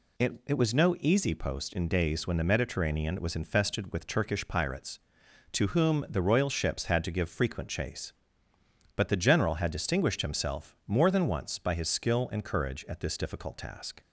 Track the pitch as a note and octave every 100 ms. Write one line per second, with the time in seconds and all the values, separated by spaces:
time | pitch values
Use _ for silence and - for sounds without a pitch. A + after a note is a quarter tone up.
0 | _ _ B2 - - C#3 A#2 B2 F3 -
1 | D3+ G3 A2+ D#2 C#2+ C2+ - F2+ E2+ F#2
2 | D#2+ D#2 - E2+ E2 A2 A#2+ - D#2+ D#2
3 | D#2 F2+ E2+ E2+ D#2+ G#2+ G2+ - F#2+ G2
4 | - - G#2 G2+ - F2 C#2+ C2+ - -
5 | _ _ _ - _ - G2+ - D#3+ D3+
6 | - G2+ F2+ A#2+ C#3 - E2+ - - E2+
7 | E2+ E2+ E2+ - A#2+ - C#2+ - C#2 -
8 | - _ _ _ _ _ _ _ - -
9 | G2+ F#2+ F#2+ E3 F2+ D#2 E2+ D#2 - F#3
10 | D3+ - E2 D2 D2 C#2+ - _ - G#2
11 | F3+ F#3+ D#3 D#2 - - F2+ E2 E2 -
12 | A#2 A#2+ B2+ G#2 - F2+ C2+ C2+ - F2
13 | D#2 - - - D2+ - A1 - - -
14 | _